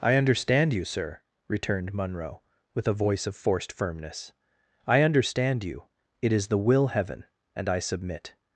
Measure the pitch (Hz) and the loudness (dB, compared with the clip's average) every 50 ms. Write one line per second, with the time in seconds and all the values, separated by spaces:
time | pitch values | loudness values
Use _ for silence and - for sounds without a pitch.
0 | - 117 127 139 135 135 123 - - - 127 139 160 160 120 92 82 - - 98 | 4 4 4 4 4 4 2 2 2 2 2 4 4 2 0 -2 -4 -4 -6 -6
1 | 85 76 78 - _ _ _ _ _ - 107 101 - - 101 95 90 92 95 101 | -6 -6 -10 -14 _ _ _ _ _ -4 -4 -2 0 -2 -2 -2 -2 -4 -4 -4
2 | 98 92 92 87 82 73 71 - _ _ _ _ _ _ _ 120 107 117 104 104 | -4 -4 -6 -8 -8 -10 -10 -14 _ _ _ _ _ _ _ -2 -2 -2 0 0
3 | 104 104 101 98 - 101 95 - - 107 95 90 - - - - 104 90 82 80 | 0 0 0 0 -4 -8 -8 -2 0 0 0 0 -2 -8 -6 -6 -4 -4 -4 -8
4 | 78 78 - - - - _ _ _ _ _ _ _ _ _ _ _ - 120 135 | -10 -12 -12 -14 -16 -16 _ _ _ _ _ _ _ _ _ _ _ 2 4 4
5 | 151 156 151 139 120 - - 123 127 131 135 120 98 87 65 - - _ _ _ | 4 6 4 4 2 2 -2 -2 0 0 0 -2 -4 -6 -8 -10 -14 _ _ _
6 | _ _ _ _ - 117 110 107 98 - 107 101 101 117 131 135 139 131 - 110 | _ _ _ _ 0 2 2 2 2 2 0 2 4 4 4 4 4 2 0 -2
7 | 95 - 64 - - _ _ _ _ _ _ 107 98 92 92 92 - - 95 90 | -2 -4 -8 -12 -14 _ _ _ _ _ _ -6 -4 -2 -2 -2 -2 -4 -6 -6
8 | 92 90 82 80 - - _ _ _ _ _ | -6 -8 -8 -8 -12 -18 _ _ _ _ _